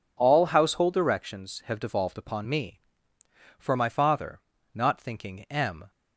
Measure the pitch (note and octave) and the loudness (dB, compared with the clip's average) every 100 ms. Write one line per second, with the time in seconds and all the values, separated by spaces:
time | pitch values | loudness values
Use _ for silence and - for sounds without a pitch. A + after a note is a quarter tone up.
0 | _ - B2 D3+ F3 D#3 D#3 - F3 F#3 | _ 2 6 6 6 4 2 2 0 2
1 | D#3+ G2 - G2+ F#2+ - - G#2+ A#2 G#2 | 0 0 -4 -14 -14 -16 -8 -6 -4 -2
2 | F#2 - - G#2+ G#2+ D3+ G#2 _ _ _ | -4 -6 -8 -8 -4 -4 -6 _ _ _
3 | _ _ _ _ - _ - B2+ A#2 - | _ _ _ _ -20 _ -2 0 0 2
4 | D3 D3 D#2 - _ _ _ G#2 B2+ - | 2 2 -4 -14 _ _ _ -2 0 0
5 | - A2 G2+ F#2+ - D3 B2 E2 G2+ _ | -8 -10 -12 -14 -8 -4 -4 -6 -16 _
6 | _ | _